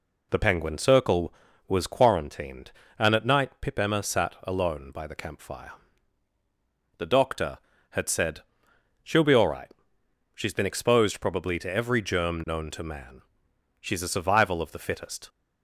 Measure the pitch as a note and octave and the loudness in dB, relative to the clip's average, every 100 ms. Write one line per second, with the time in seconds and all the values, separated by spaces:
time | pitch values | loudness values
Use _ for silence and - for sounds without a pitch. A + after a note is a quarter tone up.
0 | _ _ _ F#2+ G#2+ F2 D#2 D#2 - C3+ | _ _ _ 2 2 2 -2 -2 4 4
1 | - F2+ E2 _ _ _ _ F#2+ E2+ - | 4 0 -2 _ _ _ _ -2 -2 4
2 | B2 F#2 D2 - C#2 C2 - - _ - | 4 6 -2 -12 -12 -14 -18 -20 _ 2
3 | G#2+ A2 A#2 C#3 C3 _ - - G2+ G#2 | 4 4 4 2 0 _ -8 -2 -2 -2
4 | - G2 F2 - - F#2 F2 D2 C2+ D2+ | -2 -2 -2 -4 -6 -2 -2 -2 -10 -12
5 | D#2 D2+ D#2 C#2+ - B1+ - - _ _ | -10 -10 -12 -14 -14 -14 -14 -20 _ _
6 | _ _ _ _ _ _ _ _ _ _ | _ _ _ _ _ _ _ _ _ _
7 | E2+ B2+ C3 - D#2+ C2+ _ _ _ - | 2 2 2 -2 -6 -6 _ _ _ -6
8 | - - E2 D2+ _ _ _ _ _ _ | -2 -2 -2 -4 _ _ _ _ _ _
9 | - D#3+ D3+ B2+ F#2 C2+ - - _ _ | -2 2 4 4 4 -2 -12 -20 _ _
10 | _ _ _ - G#2+ - G2 - - A#2+ | _ _ _ -8 -6 -2 -4 -2 2 4
11 | G#2 - G2+ F2+ F2+ E2+ F#2 F#2+ A#2+ B2 | 4 0 -4 -2 -4 -4 -4 -4 0 -2
12 | G2 F#2 E2+ E2+ D#2+ D#2+ D#2 - E2 D2 | 0 -2 0 -4 -4 -6 -6 -10 -10 -10
13 | B1 C2 _ _ _ _ _ _ - F#2 | -14 -20 _ _ _ _ _ _ -6 -4
14 | F2 G2 E2+ G#2 G2 E2+ D#2+ - - E2+ | -2 -2 2 4 4 0 -4 -8 -6 -6
15 | - - - _ _ _ | -8 -14 -16 _ _ _